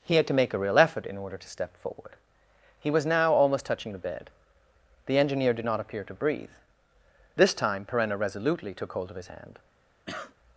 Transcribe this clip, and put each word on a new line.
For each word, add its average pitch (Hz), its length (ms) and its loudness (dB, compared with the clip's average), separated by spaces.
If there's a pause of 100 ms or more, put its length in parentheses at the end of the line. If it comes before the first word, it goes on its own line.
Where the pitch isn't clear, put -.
He 170 120 2
had 156 120 6
to 147 60 0
make 131 200 2
a 104 60 -2
real 101 200 4
effort 151 260 4
in 98 120 -8
order 95 200 -10
to - 120 -18
step - 280 -8
forward. - 380 -12 (640)
He 151 120 -2
was 147 140 2
now 165 280 4
almost 139 320 4
touching 113 260 -4
the 95 80 -10
bed. 85 300 -8 (760)
The 135 120 2
engineer 139 360 2
did 113 120 -4
not 110 180 0
appear 101 240 -8
to - 80 -14
breathe. 139 380 -4 (840)
This - 180 6
time, 101 320 -2
Perenna 110 320 0
resolutely 104 560 -2
took 92 220 -8
hold 92 160 -6
of 90 80 -12
his 90 100 -12
hand. - 340 -18 (960)